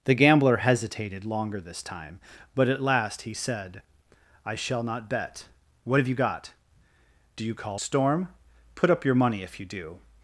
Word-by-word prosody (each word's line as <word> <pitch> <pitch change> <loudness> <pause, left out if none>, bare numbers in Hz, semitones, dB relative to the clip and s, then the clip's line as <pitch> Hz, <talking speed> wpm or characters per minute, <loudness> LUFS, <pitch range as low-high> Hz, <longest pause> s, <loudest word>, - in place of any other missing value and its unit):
The 130 - +5
gambler 140 -2 +8
hesitated 110 -6 -1
longer 110 -2 -5
this 85 0 -11
time, 85 -1 -12 0.4
but 130 -2 +4
at 135 +1 0
last 130 -6 +1
he 115 - -9
said, 100 -6 -6 0.6
"I - - -5
shall 120 -2 -3
not 115 -1 -6
bet. - - -5 0.4
What 130 +4 +3
have 140 -3 +4
you 130 - -1
got?" 130 -1 -2 0.8
"Do 110 - -7
you 115 - -3
call 105 -2 -8
Storm. 145 - +1 0.5
"Put 180 - +3
up 170 - +3
your 135 -1 +3
money 120 -6 +3
if 90 - -13
you 100 - -11
do." - - -11
115 Hz, 175 wpm, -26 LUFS, 105-135 Hz, 0.8 s, gambler